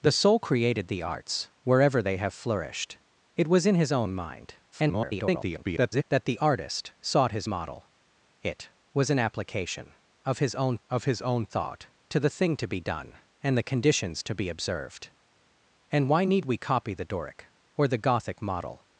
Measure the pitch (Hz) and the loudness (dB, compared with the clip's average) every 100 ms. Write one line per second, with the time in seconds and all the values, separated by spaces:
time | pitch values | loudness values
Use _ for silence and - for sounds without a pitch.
0 | 147 - 202 220 - 127 117 110 90 95 | 4 4 4 4 2 2 2 0 -2 -4
1 | 80 78 - - - _ 123 127 143 127 | -4 -6 -6 -8 -8 _ 4 6 6 4
2 | 98 95 98 - 117 101 73 - - - | 0 0 -2 -4 -2 -2 -2 -8 -10 -12
3 | _ _ _ - 156 180 175 180 143 139 | _ _ _ -2 4 4 4 4 4 2
4 | 104 92 80 65 - - _ - 151 107 | 0 -2 -6 -10 -18 -20 _ 0 0 2
5 | 117 98 107 180 95 78 - 85 123 123 | -2 -2 0 0 -2 -4 -2 2 2 2
6 | - 135 - 120 156 120 69 - - _ | 0 0 0 0 0 0 -4 -8 -10 _
7 | - 156 127 104 107 92 80 65 _ _ | -2 2 2 0 -4 -4 -6 -12 _ _
8 | _ _ _ _ - - - _ _ 139 | _ _ _ _ -8 -8 -16 _ _ -2
9 | 127 139 113 - 101 107 87 - - _ | 2 2 0 -2 -6 -6 -6 -8 -14 _
10 | _ _ - 127 139 127 131 117 _ 127 | _ _ -6 -2 -2 0 -2 -2 _ -2
11 | - 113 123 120 110 104 80 - - _ | -2 -2 -2 -2 -2 -4 -4 -8 -20 _
12 | _ 156 135 - 180 151 107 95 92 80 | _ 0 0 0 -2 0 -4 -4 -4 -6
13 | 62 - _ _ 143 127 - 131 143 - | -8 -18 _ _ 0 0 0 2 2 2
14 | 92 80 - 104 90 82 - 85 62 - | -2 -6 -8 -4 -4 -4 -6 -6 -8 -14
15 | - _ _ _ _ _ _ _ _ 147 | -20 _ _ _ _ _ _ _ _ 0
16 | 135 156 190 196 135 117 - 127 - 92 | 2 2 4 2 2 -4 0 -2 -2 -8
17 | 92 92 73 - - _ _ - 143 123 | -6 -6 -6 -12 -20 _ _ 0 2 2
18 | 131 120 - - 101 90 71 62 _ | 2 2 0 -8 -4 -4 -6 -12 _